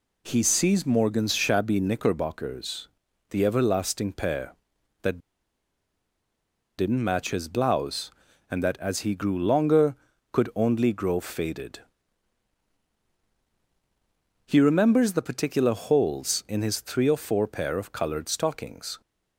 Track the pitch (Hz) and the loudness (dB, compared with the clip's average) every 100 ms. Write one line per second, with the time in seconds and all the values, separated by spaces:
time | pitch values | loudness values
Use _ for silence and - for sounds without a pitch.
0 | _ _ - 120 110 - 175 196 139 117 | _ _ -2 0 2 2 4 2 4 4
1 | 110 110 107 - - 104 107 101 95 113 | 4 2 0 0 2 2 2 0 0 2
2 | 110 80 78 - 69 64 - - - _ | 0 0 -4 -4 -8 -8 -10 -12 -14 _
3 | _ _ _ 98 101 120 120 95 90 - | _ _ _ 0 2 4 2 2 -2 -4
4 | 104 - 92 71 64 - _ _ _ _ | -4 -2 -4 -4 -6 -16 _ _ _ _
5 | 95 90 _ _ _ _ _ _ _ _ | -4 -4 _ _ _ _ _ _ _ _
6 | _ _ _ _ _ _ _ - 92 127 | _ _ _ _ _ _ _ -4 0 0
7 | 107 92 - 95 82 110 131 85 71 - | 0 -2 -2 -6 -4 -2 0 0 -2 -8
8 | - _ _ _ _ 92 87 90 95 95 | -12 _ _ _ _ -2 -2 -2 -6 -4
9 | 107 95 101 92 90 143 151 156 151 135 | -4 -2 -2 -2 0 2 4 4 4 -2
10 | _ _ _ - 117 101 113 113 120 101 | _ _ _ -2 0 0 0 2 0 0
11 | 95 90 - - 82 73 64 - _ _ | -2 -2 -4 -6 -6 -6 -12 -16 _ _
12 | _ _ _ _ _ _ _ _ _ _ | _ _ _ _ _ _ _ _ _ _
13 | _ _ _ _ _ _ _ _ _ _ | _ _ _ _ _ _ _ _ _ _
14 | _ _ _ _ _ 143 143 160 226 233 | _ _ _ _ _ 6 6 6 4 4
15 | 226 175 - 135 147 139 123 110 - 151 | 2 0 -4 -4 -2 2 0 0 2 2
16 | 92 69 65 - - 104 110 - - - | 4 -2 -4 -6 -4 -4 -2 -4 -4 0
17 | 131 151 - 104 104 - 76 85 104 - | 2 0 -2 -2 -2 -4 -4 -4 -6 -6
18 | 80 76 80 - 160 - 65 50 - - | -4 -4 -6 -2 -4 -4 -14 -12 -14 -14
19 | _ _ _ | _ _ _